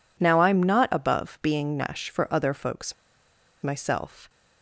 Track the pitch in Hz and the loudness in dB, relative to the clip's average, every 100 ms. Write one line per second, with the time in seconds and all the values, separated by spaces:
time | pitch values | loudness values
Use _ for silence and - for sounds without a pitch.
0 | _ _ 175 165 180 196 180 214 262 - | _ _ 4 6 6 4 4 2 2 0
1 | 135 123 - - 156 151 147 147 - - | 0 -2 -4 -6 -4 -2 -2 -4 -6 -8
2 | - - 156 156 143 139 127 - - - | -8 -4 -2 0 -2 -4 -8 -8 -12 -14
3 | _ _ _ _ _ _ 143 143 - 110 | _ _ _ _ _ _ -6 -4 -4 -4
4 | - - - _ _ _ | -4 -16 -20 _ _ _